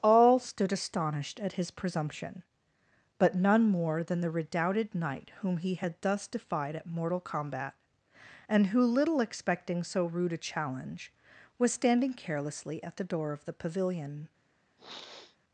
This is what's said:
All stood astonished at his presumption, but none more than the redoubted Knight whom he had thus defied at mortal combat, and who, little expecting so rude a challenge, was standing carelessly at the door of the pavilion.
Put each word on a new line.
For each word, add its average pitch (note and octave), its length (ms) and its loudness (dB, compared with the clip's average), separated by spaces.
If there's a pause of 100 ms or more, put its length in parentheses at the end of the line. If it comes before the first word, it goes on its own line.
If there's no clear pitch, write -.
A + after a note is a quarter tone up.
All A#3 360 8
stood - 320 -2
astonished D#3 680 -4
at G3+ 140 -4
his F3 160 -2
presumption, E3+ 760 -6 (760)
but - 160 4
none G3+ 320 6
more E3+ 360 2
than F3 180 -2
the E3+ 100 0
redoubted F3 640 -2
Knight D#3+ 360 -4 (100)
whom F#3 160 -2
he F3+ 180 -2
had E3 260 -4
thus G3+ 260 -2
defied D#3 480 -6
at D#3+ 120 -10
mortal E3 340 -2
combat, C#3 540 -6 (720)
and G#3 200 4
who, B3 180 4
little C#4 360 2
expecting F3 600 -2
so F3+ 220 -2
rude E3+ 280 -2
a D#3+ 40 -4
challenge, C#3+ 760 -8 (460)
was A#3+ 140 2
standing B3 400 2
carelessly D3 720 -6
at F3 140 -10
the G3+ 80 -4
door D#3 260 -2
of D3 140 -8
the D#3+ 80 -10
pavilion. D#3+ 760 -4 (1300)